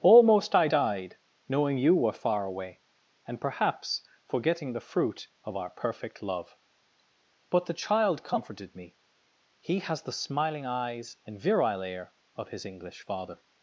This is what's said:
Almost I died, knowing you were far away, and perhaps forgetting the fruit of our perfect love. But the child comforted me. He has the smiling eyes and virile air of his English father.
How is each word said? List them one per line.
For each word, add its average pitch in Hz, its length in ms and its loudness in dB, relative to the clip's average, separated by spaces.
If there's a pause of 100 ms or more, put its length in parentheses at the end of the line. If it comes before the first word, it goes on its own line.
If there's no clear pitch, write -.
Almost 214 520 8
I 170 120 4
died, 113 520 0 (320)
knowing 139 280 0
you 139 160 4
were 123 200 2
far 104 320 -2
away, 92 340 -8 (480)
and 120 140 -8
perhaps - 680 -4 (180)
forgetting 139 460 -2
the 113 160 -8
fruit 139 400 -2 (160)
of 98 140 -8
our 90 140 -6
perfect - 520 -6
love. 90 320 -4 (960)
But 180 140 2
the 170 80 -6
child 208 500 0
comforted - 540 -6
me. 90 180 -16 (640)
He 180 220 -2
has - 220 -4
the 123 100 -8
smiling 147 520 -4
eyes 123 520 -6 (100)
and 104 140 -12
virile 123 420 2
air 92 300 -8 (240)
of 110 120 -8
his 101 160 -10
English 90 360 -12
father. 92 400 -8 (220)